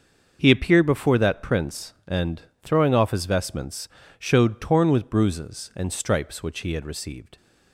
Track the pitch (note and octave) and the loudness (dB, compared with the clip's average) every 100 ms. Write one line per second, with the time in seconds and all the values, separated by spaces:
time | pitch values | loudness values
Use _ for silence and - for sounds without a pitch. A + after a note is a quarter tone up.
0 | _ _ _ _ C#3 B2 - E3+ D3+ C3+ | _ _ _ _ 4 4 6 4 4 0
1 | - B2 G#2 - - A2 D2 - - _ | 2 4 2 0 -2 -2 -2 -8 -18 _
2 | - F2+ F2 E2 - _ - D#3 D3+ B2 | -6 -2 -2 -6 -12 _ -2 0 2 2
3 | A2 G2 F2 F#2+ - D#2+ C2+ - - - | 2 -2 -2 -2 -2 -8 -8 -12 -16 -20
4 | - _ - B2+ A#2 G#2+ - D#3+ E3 C3 | -20 _ 2 4 4 0 0 2 4 2
5 | - A2 G#2+ E2 D2 - - - F#2 - | 0 0 0 -2 -12 -14 -16 -8 -6 -6
6 | - F2+ C#2+ - E2 - F#2 D#2+ D2 D2 | -2 -2 -2 -10 -10 -8 -6 -6 -8 -12
7 | - B1+ - - _ _ _ | -12 -14 -16 -20 _ _ _